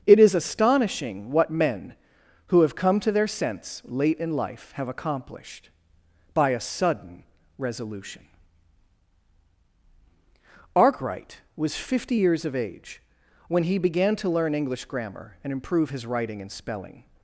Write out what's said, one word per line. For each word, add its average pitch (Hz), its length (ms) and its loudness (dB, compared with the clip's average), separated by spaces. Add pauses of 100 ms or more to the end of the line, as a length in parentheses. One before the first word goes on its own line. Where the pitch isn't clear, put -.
It 208 140 10
is 202 160 8
astonishing 165 960 0
what 156 200 4
men 135 440 -2 (520)
who 175 140 6
have 151 140 2
come 185 260 2
to 214 100 -2
their 208 160 0
sense - 580 -8
late 143 340 -2
in 165 160 -4
life 110 400 -6
have 131 140 -8
accomplished - 800 -10 (640)
by 143 160 4
a 123 100 0
sudden 104 640 -4 (340)
resolution. 110 680 -8 (2500)
Arkwright 160 680 2 (140)
was 151 200 -4
fifty - 400 -4
years 170 320 2
of 135 100 -4
age 101 460 -8 (460)
when 170 160 2
he 185 140 0
began 180 380 2
to 196 140 -4
learn 165 240 0
English 135 320 -4
grammar 113 580 -10
and 139 80 -6
improve 143 380 0
his 127 160 -8
writing 113 360 -4
and 98 100 -12
spelling. 95 520 -10 (200)